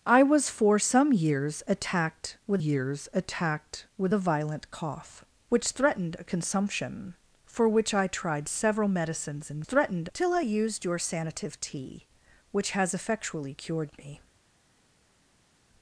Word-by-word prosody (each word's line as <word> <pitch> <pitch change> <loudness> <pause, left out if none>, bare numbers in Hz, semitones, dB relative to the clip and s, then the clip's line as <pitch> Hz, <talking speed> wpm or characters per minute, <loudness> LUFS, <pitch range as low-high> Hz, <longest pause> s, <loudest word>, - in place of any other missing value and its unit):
I 245 +3 +9
was 285 0 +5
for 210 -2 +4
some 260 +7 +6
years 150 - +1
attacked 170 -5 -2
with 200 -4 +1
years 145 -4 -2
attacked 165 -4 -3
with 190 +1 +1
a - - +5
violent 155 -5 -2
cough, - - -9 0.2
which 240 0 +3
threatened 200 - +1
a 175 - -14
consumption, 195 +2 -3 0.3
for 230 -2 +2
which 220 0 +3
I 195 -1 +3
tried 155 -5 -3
several 215 -1 +2
medicines 160 -4 -3
in 150 +2 -8
threatened, 180 - +1
till 355 0 +1
I 350 - +3
used 215 - -1
your 175 -1 -1
Sanative 160 -3 -4
Tea, 140 -4 -9 0.5
which 200 0 0
has 190 -1 +1
effectually 165 -8 -4
cured 155 0 -6
me. 145 +1 -17
185 Hz, 135 wpm, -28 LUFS, 155-215 Hz, 0.5 s, I